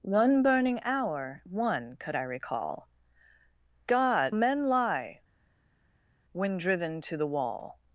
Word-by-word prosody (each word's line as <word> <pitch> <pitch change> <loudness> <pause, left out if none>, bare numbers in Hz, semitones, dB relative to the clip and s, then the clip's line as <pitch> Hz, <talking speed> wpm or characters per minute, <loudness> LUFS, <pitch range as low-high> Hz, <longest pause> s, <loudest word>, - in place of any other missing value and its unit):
(One 225 +7 +5
burning 255 -2 +4
hour, 150 - -3
one, 185 - -3
could 150 +1 -8
I 140 - -1
recall. 125 - -6 1.0
God! 245 -3 +3
men 250 +6 +2
lie, 255 -3 0 1.1
when 190 +1 -2
driven 170 -3 -1
to 165 - -5
the 150 -1 -1
wall!) 140 -5 -5
195 Hz, 115 wpm, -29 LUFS, 150-250 Hz, 1.1 s, One